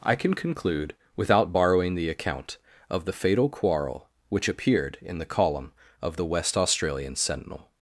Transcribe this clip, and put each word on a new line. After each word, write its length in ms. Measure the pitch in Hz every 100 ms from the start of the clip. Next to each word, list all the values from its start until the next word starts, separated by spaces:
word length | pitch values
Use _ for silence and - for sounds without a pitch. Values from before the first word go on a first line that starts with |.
I 120 | 107
can 180 | 135 185
conclude 600 | 190 170 160 95 76 76 - _
without 380 | - 107 104 85
borrowing 440 | 92 90 92 90
the 140 | 90 80
account 480 | 78 - 69 - - _ - _
of 160 | 92
the 80 | 87
fatal 360 | 92 92 104 143
quarrel 600 | - 101 78 69 69 _ _ _
which 180 | 101 -
appeared 500 | - - 113 69 -
in 180 | - 85
the 60 |
column 480 | 80 - 87 73 67 _ - _
of 140 | 85
the 100 | 82
West 320 | 85 85 - -
Australian 580 | 92 - 80 69 67
Sentinel. 540 | - - 76 - - - _